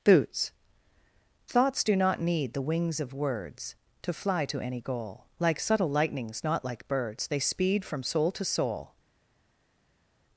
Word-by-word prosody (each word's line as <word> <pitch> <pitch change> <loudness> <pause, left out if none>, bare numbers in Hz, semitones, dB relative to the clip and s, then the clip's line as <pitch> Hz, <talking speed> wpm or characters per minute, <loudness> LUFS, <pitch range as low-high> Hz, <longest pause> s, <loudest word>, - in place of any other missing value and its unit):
Boots - - +6 1.0
Thoughts 260 +2 +4
do 210 - +4
not 190 0 +3
need 165 -7 0
the 140 - -2
wings 165 +3 0
of 135 -3 -4
words 135 -9 -4 0.3
To 180 - -2
fly 175 -2 0
to 140 - -3
any 125 -1 -5
goal. 115 -5 -6
Like 165 -4 +2
subtle 200 -8 +2
lightnings, 135 -7 -1
not 155 -4 0
like 120 -5 -7
birds, 125 -4 -2
They 145 - 0
speed 185 +7 +2
from 145 -4 -5
soul 155 +6 +2
to 195 - -5
soul. - - -1
150 Hz, 150 wpm, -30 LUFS, 130-175 Hz, 1.0 s, Boots